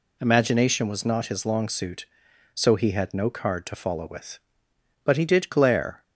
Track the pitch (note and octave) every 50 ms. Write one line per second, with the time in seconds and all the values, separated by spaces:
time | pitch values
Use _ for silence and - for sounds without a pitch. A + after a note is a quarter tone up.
0 | _ _ _ _ B2+ A#2 A#2 A#2+ A2+ - A#2 A#2 B2 B2+ - - A#2 G#2 G#2 G2
1 | - A#2 A2+ A2+ A2+ - G#2 F#2 - G#2+ A2 A2 A2 G2+ - - G2 F2+ F2 -
2 | - _ _ _ _ _ _ _ _ _ _ - - B2 A2 F#2+ A#2+ G#2+ F#2 G#2
3 | F#2+ - - G2 G2+ A2+ - - - G2 F#2 F2 F2 - - - - F#2 F2 D#2+
4 | E2 - - D2+ - - - - _ _ _ _ _ _ _ _ _ _ _ _
5 | _ - C3+ D3+ E3 D#3 F3+ F#3 F3+ _ - D3 C#3 B2+ A2+ F2 C#2 - - -
6 | _ _ _